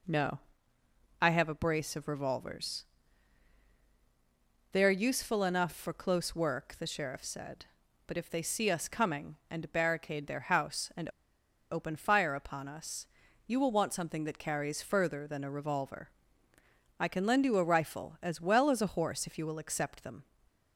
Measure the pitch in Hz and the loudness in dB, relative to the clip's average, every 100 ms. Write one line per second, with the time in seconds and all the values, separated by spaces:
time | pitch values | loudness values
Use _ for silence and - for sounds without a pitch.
0 | - 151 139 143 _ _ _ _ _ _ | 0 0 0 -4 _ _ _ _ _ _
1 | _ _ 170 165 160 151 165 156 147 156 | _ _ 4 4 2 0 0 0 -2 -8
2 | 143 143 135 127 - - - - - _ | -6 -2 -2 -2 -4 -10 -8 -8 -12 _
3 | _ _ _ _ _ _ _ _ _ _ | _ _ _ _ _ _ _ _ _ _
4 | _ _ _ _ _ _ _ 190 196 190 | _ _ _ _ _ _ _ 4 4 6
5 | 240 254 - 214 185 180 175 - - - | 2 0 -2 0 2 2 0 -2 -8 -4
6 | - 180 - 165 160 127 - - 165 - | 0 0 0 0 0 0 -8 -10 -8 -6
7 | 139 147 - - - - - _ _ _ | -8 -8 -10 -10 -12 -14 -20 _ _ _
8 | - 170 - 170 160 - 214 165 - - | 0 0 0 -4 -2 2 2 2 -2 0
9 | 214 147 156 151 _ 165 160 165 165 165 | 0 0 -6 -16 _ -8 -2 0 2 0
10 | - 151 143 135 - 175 147 - - - | -4 -8 -4 -8 2 2 2 -6 -6 -6
11 | 160 _ _ _ _ _ _ 160 160 151 | -8 _ _ _ _ _ _ -6 -4 -4
12 | - 208 165 139 - 139 139 151 - - | 4 4 4 0 -6 -10 -10 -12 -10 -12
13 | - _ _ _ - 247 269 208 196 - | -12 _ _ _ -2 2 4 4 2 0
14 | 165 160 151 - - 147 147 151 - 202 | -4 -4 -4 -6 -4 -2 -2 -6 0 2
15 | 170 147 147 147 139 143 147 143 135 - | 2 -2 -6 -6 -4 -4 -2 -2 -4 -10
16 | - _ _ _ _ _ _ _ _ _ | -14 _ _ _ _ _ _ _ _ _
17 | 175 185 202 262 269 202 170 165 156 - | -2 0 4 4 6 4 6 4 4 -6
18 | 117 160 175 160 170 226 294 254 202 - | -10 -6 -6 -4 4 6 6 4 2 0
19 | 156 139 - - 160 156 - - 147 - | 0 -2 -6 -6 -6 -6 -6 -4 -4 -6
20 | 127 117 - _ _ _ _ | -14 -14 -18 _ _ _ _